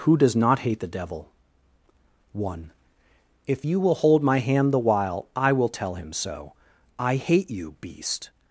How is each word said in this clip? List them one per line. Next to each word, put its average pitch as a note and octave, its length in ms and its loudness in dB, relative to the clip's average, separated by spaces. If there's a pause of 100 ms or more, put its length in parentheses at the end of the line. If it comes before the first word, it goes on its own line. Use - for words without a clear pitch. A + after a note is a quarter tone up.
Who D#3+ 160 4
does C3 180 4
not A#2 300 2
hate A2+ 160 -2
the F2 160 -10
Devil F2 380 -10 (960)
one E2+ 400 -8 (760)
If C#3 200 -4
you F3 160 0
will F#3 140 2
hold D#3 260 4
my C3+ 200 2
hand C#3 300 2
the B2+ 140 0
while, G2+ 500 0
I C3+ 180 2
will B2+ 160 2
tell F#2 260 -6
him D#2+ 180 -12
so. D2 400 -10 (460)
I B2 160 -2
hate E3+ 340 0
you, E2 320 -10
beast - 480 -12 (220)